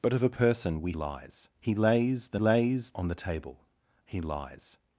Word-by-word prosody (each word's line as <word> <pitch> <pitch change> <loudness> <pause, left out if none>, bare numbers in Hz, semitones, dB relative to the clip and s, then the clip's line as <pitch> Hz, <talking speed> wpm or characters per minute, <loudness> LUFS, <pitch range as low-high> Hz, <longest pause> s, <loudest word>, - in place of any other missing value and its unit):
But 120 - +2
of 130 -1 +1
a 130 - +6
person 120 -10 +1
we 90 +1 -3
lies 75 -5 -8
"He 110 - -1
lays 120 +3 +3
the 100 - -3
lays 120 +3 +3
on 90 -1 -3
the 85 - -3
table," 85 -3 -8 0.4
"He - - -7
lies 75 -5 -8
110 Hz, 180 wpm, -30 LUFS, 80-120 Hz, 0.4 s, a